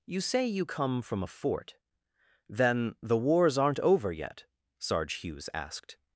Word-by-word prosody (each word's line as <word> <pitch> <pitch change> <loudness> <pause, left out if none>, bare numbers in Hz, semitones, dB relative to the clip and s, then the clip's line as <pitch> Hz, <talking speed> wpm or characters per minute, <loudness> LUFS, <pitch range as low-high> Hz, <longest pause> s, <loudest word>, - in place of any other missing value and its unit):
"You 190 +2 -4
say 255 +7 +1
you 195 -6 -1
come 130 -6 -2
from 105 -3 -4
a 90 - -5
fort? - - -5 0.7
Then 120 0 +2
the 115 0 +2
wars 155 +4 +4
aren't 140 +1 +3
over 190 - +4
yet?" 80 -2 -10 0.3
Sarge - - -2
Hughes - - -9
asked. - - -8
135 Hz, 155 wpm, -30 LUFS, 115-175 Hz, 0.7 s, wars